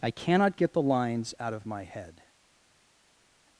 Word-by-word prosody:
I 115 - -1
cannot 185 +7 +3
get 170 -2 +1
the 170 - +3
lines 120 -4 0
out 115 -2 -5
of 110 0 -11
my 105 -3 -8
head." 85 - -15
120 Hz, 150 wpm, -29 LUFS, 115-170 Hz, -, cannot